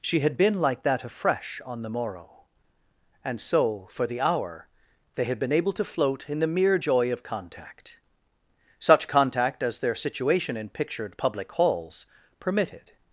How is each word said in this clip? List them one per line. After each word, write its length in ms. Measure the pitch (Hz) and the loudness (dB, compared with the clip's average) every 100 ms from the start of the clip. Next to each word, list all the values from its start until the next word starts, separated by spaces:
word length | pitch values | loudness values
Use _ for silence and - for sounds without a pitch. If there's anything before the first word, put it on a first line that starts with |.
She 180 | - 165 | 0 2
had 180 | 147 123 | 2 2
been 240 | 202 196 | 2 4
like 220 | 147 127 | 0 0
that 200 | 143 127 | 0 0
afresh 580 | 120 - 190 143 - - | -4 -2 0 0 -6 -10
on 180 | 127 120 | -8 -8
the 60 | 113 | -6
morrow; 560 | 117 113 92 85 - _ _ _ _ _ _ _ _ | -4 -4 -8 -16 -20 _ _ _ _ _ _ _ _
and 160 | 135 117 | -8 -4
so 480 | - 165 120 104 92 | 2 4 4 0 -10
for 160 | - 120 | -4 -2
the 140 | 120 | 0
hour 480 | 143 170 92 82 - _ _ _ _ | 0 0 -2 -8 -18 _ _ _ _
they 100 | - | -4
had 140 | 120 120 | -2 0
been 140 | 123 | 2
able 200 | 156 175 | 2 2
to 120 | 190 | -4
float 440 | 196 - 143 135 - | -4 0 0 0 -6
in 100 | 147 | -2
the 80 | 160 | 0
mere 320 | 170 190 190 | 2 2 2
joy 360 | 151 127 123 | 2 2 2
of 100 | 120 | -2
contact 760 | - 110 90 - 78 - - - _ _ _ _ _ _ _ _ | -4 -6 -6 -16 -18 -20 -20 -20 _ _ _ _ _ _ _ _
such 300 | - 156 - | 6 6 6
contact 540 | 143 135 123 127 - | 4 4 2 0 0
as 160 | 123 - | -2 0
their 160 | 123 | -2
situation 600 | 113 147 - 131 180 - 113 | 0 -2 0 0 0 -2 -6
in 120 | 107 | -8
pictured 500 | - 147 - 104 - | -6 -6 -4 -8 -2
public 340 | 131 101 95 | -2 -2 -8
halls 540 | - 175 90 80 - - _ _ _ | 2 2 2 -4 -10 -10 _ _ _
permitted. 520 | - 208 185 85 - _ _ | -2 -2 -2 -6 -20 _ _